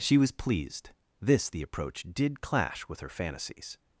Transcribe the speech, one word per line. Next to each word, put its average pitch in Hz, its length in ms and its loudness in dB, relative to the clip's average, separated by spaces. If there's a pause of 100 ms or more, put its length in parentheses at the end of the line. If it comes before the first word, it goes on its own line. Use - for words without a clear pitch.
She - 160 6
was 135 140 6
pleased - 580 -2 (320)
this 120 260 4
the 80 140 -6
approach 71 500 -8
did 139 300 0
clash - 460 -2
with - 140 -10
her 143 60 -10
fantasies. - 720 -8 (220)